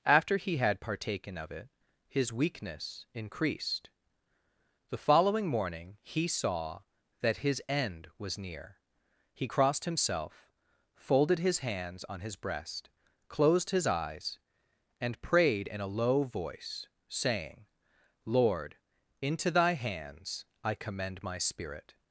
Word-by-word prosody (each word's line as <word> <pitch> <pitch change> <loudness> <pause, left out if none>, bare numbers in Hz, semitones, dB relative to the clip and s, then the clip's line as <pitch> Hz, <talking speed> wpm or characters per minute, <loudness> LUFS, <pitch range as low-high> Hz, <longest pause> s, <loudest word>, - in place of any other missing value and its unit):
After 160 +7 +7
he 185 -3 -2
had 105 -6 +3
partaken 100 -3 -5
of 80 -1 -8
it - - -11 0.4
his 130 -4 0
weakness 115 - -3
increased. 110 -3 -2 1.0
The - - -4
following 195 +7 +6
morning 95 - -3
he 160 +5 -1
saw 80 - -1 0.4
that 115 +3 +1
his 140 -2 +2
end 120 - -1
was 100 -2 -4
near. 90 -7 -10 0.6
He - - -4
crossed 135 +1 +3
himself, 170 -2 0 0.5
folded 150 +6 +4
his 180 0 +3
hands 90 -7 -5
on 95 -2 -9
his 110 -3 -7
breast, - - -6 0.4
closed 170 +6 +4
his 185 -6 +2
eyes, 80 -2 -2 0.6
and 120 -2 -3
prayed 165 -13 +5
in 105 - -6
a 100 0 -5
low 125 +6 +3
voice, 130 - -6 0.2
saying, - - -1 0.6
"Lord, 120 +1 +2 0.4
into 155 +6 0
Thy 175 0 +6
hands 80 - -6 0.2
I - - 0
commend 95 -1 -6
my 90 -2 -5
spirit!" - - -3
120 Hz, 125 wpm, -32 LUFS, 95-155 Hz, 1.0 s, After